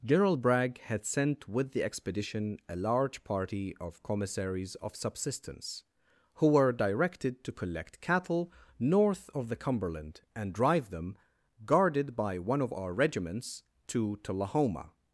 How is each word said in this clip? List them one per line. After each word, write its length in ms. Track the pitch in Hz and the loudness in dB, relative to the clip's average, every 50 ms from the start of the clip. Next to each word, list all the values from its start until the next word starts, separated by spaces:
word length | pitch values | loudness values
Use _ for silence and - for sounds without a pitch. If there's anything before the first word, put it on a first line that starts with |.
| 120 | 4
General 320 | 113 143 185 202 196 175 | 4 4 6 6 4 2
Bragg 440 | 131 120 123 123 123 127 127 123 - | 4 4 4 4 4 2 0 -4 -8
had 260 | - - 113 104 - | -6 -4 -4 -2 -2
sent 420 | - - 143 139 147 143 - - | -2 0 2 2 2 0 -2 -6
with 260 | - 98 123 139 135 - | -4 -2 -2 -2 0 0
the 100 | - - | -2 -2
expedition 720 | 110 - - _ 98 90 104 101 - - 110 107 104 104 - _ | -2 -4 -6 _ -4 -4 -4 -4 -4 -4 -4 -4 -4 -4 -8 _
a 80 | - - | -8 -6
large 480 | 90 95 110 120 127 135 131 - - _ | -2 0 0 2 2 0 0 -4 -10 _
party 520 | - 101 95 95 92 107 98 98 95 - - | -4 -2 -2 -2 -2 -4 -4 -4 -6 -8 -8
of 220 | 90 85 - - | -10 -10 -10 -10
commissaries 720 | - - 107 101 101 95 - 110 95 95 95 95 95 95 - | -6 -4 -2 -2 -2 -4 -4 -4 -4 -2 -2 -4 -6 -8 -10
of 200 | - - 107 - | -10 -10 -10 -10
subsistence, 880 | - - 113 - - - 147 123 - - - - - - - - - _ _ _ _ _ _ _ _ _ _ _ | -6 -8 -8 -6 -4 -6 -6 -6 -8 -10 -14 -14 -12 -12 -12 -12 -12 _ _ _ _ _ _ _ _ _ _ _
who 120 | - 160 | 4 4
were 240 | 156 147 143 135 127 | 6 8 8 6 6
directed 720 | 123 120 110 101 101 120 170 180 - - - 131 123 _ - | 4 2 0 0 2 2 0 -2 -2 -4 -4 -4 -4 _ -10
to 80 | - | -10
collect 500 | - - 107 90 85 80 85 - - _ | -8 -6 -6 -4 -4 -6 -8 -10 -16 _
cattle 500 | - - 175 185 180 - 170 170 175 175 - - - - - | -2 0 0 0 2 0 -2 -2 -2 -4 -10 -20 -20 -20 -6
north 520 | - 117 139 175 202 208 208 190 - - - - | -2 2 4 4 6 4 4 2 -2 -8 -8 -6
of 160 | 143 123 113 | -6 -4 -4
the 80 | 120 | -6
Cumberland 640 | - - 139 127 110 95 87 80 78 76 78 - - _ _ _ | -4 -2 -2 0 0 0 -2 -4 -6 -10 -12 -14 -16 _ _ _
and 200 | 110 104 98 85 | -6 -6 -4 0
drive 360 | 101 123 143 170 170 123 98 | 2 4 4 4 2 0 -2
them, 280 | 92 80 85 92 107 _ _ _ _ _ _ _ _ _ 107 | -8 -8 -6 -8 -10 _ _ _ _ _ _ _ _ _ 0
guarded 500 | 104 143 175 190 180 147 143 143 139 120 | 4 4 4 6 4 2 0 -2 -2 -2
by 220 | 117 107 101 92 | -2 -2 -2 -2
one 240 | 90 87 104 131 143 | -2 -2 0 0 0
of 100 | 135 113 | 0 -2
our 220 | - 95 95 90 90 | -4 -6 -6 -4 0
regiments, 720 | 104 139 156 - 107 90 82 90 117 - - - - _ _ _ _ _ | 2 0 2 2 -2 -4 -2 -4 -6 -6 -8 -14 -14 _ _ _ _ _
to 280 | - - 123 110 104 104 104 - | -4 -2 0 0 0 -4 -6 -6
Tullahoma. 680 | - 95 95 98 101 - 151 147 120 85 67 - - _ _ _ _ | -4 -2 -2 -2 0 2 2 2 2 0 -4 -8 -14 _ _ _ _